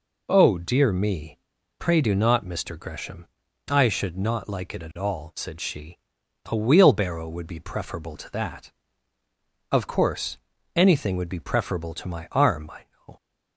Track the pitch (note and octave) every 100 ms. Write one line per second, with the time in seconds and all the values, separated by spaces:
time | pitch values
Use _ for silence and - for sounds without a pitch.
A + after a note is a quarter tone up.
0 | _ _ - G3 D3+ F2 F2 B2+ C3 F#2
1 | G#2 F2 D2+ - _ _ _ _ - E3+
2 | A#2 G2 A2 A#2+ F#2 F2 - E2+ - E2
3 | - F2+ - _ _ _ - C#3+ B2 -
4 | F#2+ E2+ G#2 A#2 - F#2+ F#2+ F2 D#2+ F2
5 | G2+ E2 D#2 - - D#2+ - D#2 D#2+ -
6 | _ _ _ _ - A2+ A2 E3 F3 G2+
7 | F#2 E2 D#2+ E2 E2 E2 - G#2+ F#2+ F2
8 | D#2+ D#2 - G#2+ G2+ D2+ - _ _ _
9 | _ _ _ _ _ _ _ C3+ - -
10 | B2 - - - _ _ _ - F#3+ E3
11 | G2+ F#2 F2 F2 - F2 - F2+ E2 D#2+
12 | F2+ E2+ D#2+ C3 C#3 E2 D2+ - _ _
13 | - - _ _ _